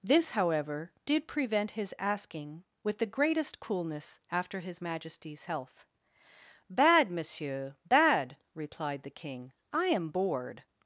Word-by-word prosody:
This, 315 +10 +5
however, 160 -5 0
did 305 +1 +1
prevent 220 -8 0
his 210 -3 -6
asking, 165 -6 -4 0.2
with 210 0 -2
the 230 - +1
greatest 290 +7 0
coolness, 165 -7 -5
after 180 +2 -2
his 180 -1 -10
Majesty's 160 -2 -8
health. 155 -7 -7 0.8
"Bad, 290 - +7
monsieur, 145 -5 -6
bad!" 255 - +6 0.2
replied 150 -2 -6
the 140 - -11
king; 130 -4 -11 0.2
"I 330 +4 +2
am 180 - +1
bored." 170 -6 -3
175 Hz, 125 wpm, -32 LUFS, 150-220 Hz, 0.8 s, Bad